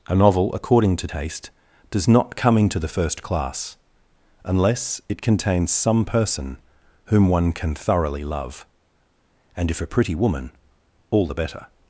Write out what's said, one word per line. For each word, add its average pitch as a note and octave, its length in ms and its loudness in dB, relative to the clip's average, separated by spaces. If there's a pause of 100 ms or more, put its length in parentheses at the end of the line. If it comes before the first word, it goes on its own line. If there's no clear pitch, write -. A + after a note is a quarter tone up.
A F#2 80 -2
novel, F#2+ 380 4
according G#2 440 2
to - 100 -8
taste, - 480 -10 (400)
does E2 160 0
not A#2 280 4
come A#2 220 2
into G#2 220 2
the D#2+ 100 -4
first - 340 -4
class - 540 -6 (680)
unless F#2+ 640 0
it - 120 -6
contains F#2 500 0
some A2+ 340 0
person E2+ 520 -4 (500)
whom G2+ 220 4
one E2+ 240 2
can D#2 220 -4
thoroughly D2+ 480 -2
love, C#2+ 420 -8 (920)
and F2 160 -2
if D#2+ 100 -6
a E2 60 -6
pretty A#2 280 -2
woman D2+ 360 -2 (600)
all G2+ 160 2
the C#2 80 -8
better. - 340 -8 (220)